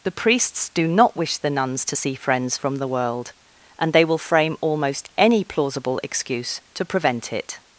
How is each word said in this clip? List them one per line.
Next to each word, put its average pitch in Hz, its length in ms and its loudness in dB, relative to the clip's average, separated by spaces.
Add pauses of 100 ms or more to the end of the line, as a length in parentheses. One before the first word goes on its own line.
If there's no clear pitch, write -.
The 185 80 -2
priests - 580 0
do 165 180 0
not 202 280 4
wish 160 220 -4
the 147 140 -2
nuns 131 340 -2
to - 100 -6
see 135 220 -4
friends 127 420 -2
from 139 200 -4
the 135 100 -4
world, 123 460 -4 (440)
and 160 140 0
they 165 140 8
will 160 120 2
frame 160 440 2
almost 151 560 -2
any 220 260 6
plausible 131 580 -2
excuse - 600 -6 (140)
to 185 100 -4
prevent 131 480 -2
it. - 260 -8 (180)